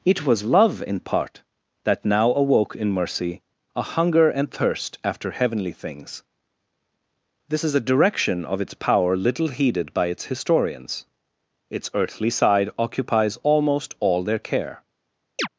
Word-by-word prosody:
It 185 -3 +2
was 115 -6 +3
love, 190 - +4
in 100 -2 -4
part, - - -4 0.4
that - - 0
now 110 +3 +3
awoke 140 -6 +2
in 105 -2 -1
Mercy 90 -1 -3 0.3
a - - -1
hunger 165 -1 +3
and 140 +1 -2
thirst - - -2
after - - -3
heavenly 110 -8 -2
things. 70 0 -11 1.3
This 155 +1 -1
is 155 -3 0
a 135 -4 +1
direction 130 - +3
of 75 - -3
its - - -5
power 90 +1 +2
little 125 +12 0
heeded 120 - -1
by 90 - +1
its 90 - -5
historians; 65 -1 -1 0.6
its - - -6
earthly 110 +2 -1
side 100 -4 +3
occupies 115 -2 0
almost 145 0 +1
all 90 -1 +1
their 110 +4 -1
care. - - -5
115 Hz, 140 wpm, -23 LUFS, 95-145 Hz, 1.3 s, love